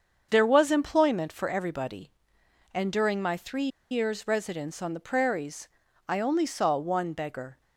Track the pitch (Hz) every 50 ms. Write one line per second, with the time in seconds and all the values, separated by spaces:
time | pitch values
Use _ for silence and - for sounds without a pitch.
0 | _ _ _ _ _ _ 220 220 220 226 262 294 311 277 302 294 285 - - 311
1 | 311 302 233 180 160 160 - - 190 - 170 196 180 175 156 139 131 135 104 98
2 | 175 - _ _ _ _ _ _ _ _ _ _ _ _ - 180 196 196 185 214
3 | 214 214 202 196 196 175 170 190 - - - 269 277 269 - _ _ _ 254 240
4 | 220 220 214 208 - - 220 214 208 - 180 160 143 156 165 - 185 170 165 165
5 | _ - - 254 262 254 220 170 147 147 - - - _ _ _ _ _ _ _
6 | _ - 180 196 214 262 302 349 320 - - - 208 165 147 139 151 170 185 180
7 | 175 170 156 165 156 151 - 131 127 131 135 _ _ _ _